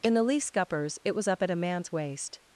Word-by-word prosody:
In 225 +1 +5
the 225 - +6
lee 270 +5 +3
scuppers 170 - -1
it - - +2
was 215 -1 -2
up 190 0 +2
at 185 - +2
a - - +1
man's 175 0 -2
waist. 145 -4 -5
180 Hz, 260 wpm, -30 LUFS, 165-215 Hz, -, the